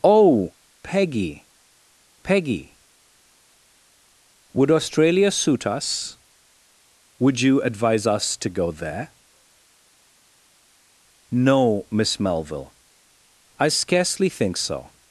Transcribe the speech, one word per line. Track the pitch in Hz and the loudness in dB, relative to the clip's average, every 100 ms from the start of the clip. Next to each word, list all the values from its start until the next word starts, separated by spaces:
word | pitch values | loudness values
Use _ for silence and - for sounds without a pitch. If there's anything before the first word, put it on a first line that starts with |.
"Oh, | 180 214 196 120 87 _ _ _ | 6 6 6 4 0 _ _ _
Peggy | - 190 185 123 85 71 _ _ _ _ _ _ _ _ | -6 -2 -2 -2 -4 -8 _ _ _ _ _ _ _ _
Peggy! | - 196 156 90 - _ _ _ _ _ _ _ _ _ _ _ _ _ _ _ _ _ _ | -2 -2 0 -6 -6 _ _ _ _ _ _ _ _ _ _ _ _ _ _ _ _ _ _
would | - 135 | 0 2
Australia | 156 - - 160 180 196 | 2 0 2 2 4 2
suit | - - 127 101 | 0 0 0 -2
us? | 123 - - - - _ _ _ _ _ _ _ _ _ _ | -4 -6 -8 -10 -16 _ _ _ _ _ _ _ _ _ _
Would | 127 127 | 0 2
you | 131 135 | 2 2
advise | 120 104 117 113 110 | 0 -2 0 2 0
us | 104 - - | -2 -4 -6
to | 101 | -6
go | 92 87 | -4 -4
there?" | 78 80 85 147 _ _ _ _ _ _ _ _ _ _ _ _ _ _ _ _ _ _ _ _ _ _ | -4 -10 -10 -12 _ _ _ _ _ _ _ _ _ _ _ _ _ _ _ _ _ _ _ _ _ _
"No, | 120 131 135 123 104 - | 0 2 4 2 0 -4
Miss | 107 107 - | -2 -2 -2
Melville, | 98 82 76 73 67 _ _ _ _ _ _ _ _ - | -2 -2 -6 -12 -12 _ _ _ _ _ _ _ _ -2
I | 151 | -2
scarcely | - - 180 180 - 190 | -2 -2 -2 -2 -2 -4
think | - 101 87 | 0 -4 -2
so. | - 67 - _ _ | -6 -8 -12 _ _